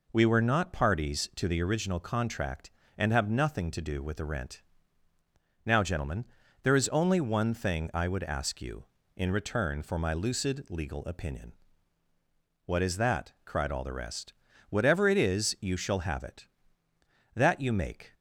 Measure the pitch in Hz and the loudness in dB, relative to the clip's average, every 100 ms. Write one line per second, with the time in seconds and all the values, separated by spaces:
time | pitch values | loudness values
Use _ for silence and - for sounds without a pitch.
0 | _ 113 113 113 117 147 - - 117 85 | _ 4 6 6 4 2 -2 2 2 2
1 | 73 73 - - 92 85 87 110 98 87 | 0 -4 -6 -4 -2 0 0 -2 -2 -4
2 | - 120 117 - 69 65 - _ _ - | -2 -4 -2 -4 -6 -6 -14 _ _ -2
3 | 104 117 107 117 151 117 85 82 78 71 | 2 4 2 0 0 0 -4 -4 -6 -6
4 | 73 76 76 73 65 - _ _ _ _ | -6 -6 -6 -6 -8 -14 _ _ _ _
5 | _ _ _ _ _ _ 110 113 90 80 | _ _ _ _ _ _ 2 2 4 0
6 | 69 92 123 _ _ _ 131 139 120 147 | -2 -4 -8 _ _ _ 4 4 4 2
7 | 180 185 127 110 113 113 104 82 80 85 | 4 2 2 2 0 0 -2 -2 -2 -2
8 | 87 95 82 69 71 - 64 53 - _ | 0 -2 -4 -4 -6 -6 -10 -10 -16 _
9 | _ - 92 101 - 123 85 73 - 85 | _ -4 0 0 -2 -2 -2 -4 -4 -2
10 | 82 80 110 127 139 135 - 85 71 73 | -2 0 -2 -2 -4 -6 -8 -8 -6 -6
11 | 80 85 76 62 58 - _ _ _ _ | -8 -8 -8 -8 -12 -20 _ _ _ _
12 | _ _ _ _ _ _ - 87 92 90 | _ _ _ _ _ _ -2 2 2 2
13 | 120 87 - _ - 82 71 67 65 64 | 0 0 -4 _ -6 -4 -2 -4 -6 -8
14 | 58 - - _ _ - _ 101 123 175 | -8 -10 -14 _ _ -20 _ 2 4 4
15 | 202 196 110 95 107 - 95 90 - 98 | 4 4 4 2 -2 -4 -4 -4 -2 -2
16 | 87 67 - - - _ _ _ _ _ | -2 -4 -8 -16 -20 _ _ _ _ _
17 | _ _ _ 110 147 - 127 107 65 - | _ _ _ 2 2 4 0 0 -2 -8
18 | - _ | -20 _